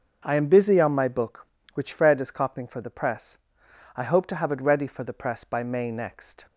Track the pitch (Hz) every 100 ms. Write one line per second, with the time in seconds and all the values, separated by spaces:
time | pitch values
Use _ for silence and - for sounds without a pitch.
0 | _ _ - 147 147 190 202 190 151 139
1 | 131 123 113 - - _ _ - - -
2 | 156 139 131 - 135 - 123 127 113 -
3 | 135 110 - - _ _ _ - - -
4 | 123 175 180 170 160 139 135 147 139 -
5 | 123 - 131 113 - 120 123 123 120 113
6 | 110 - - - -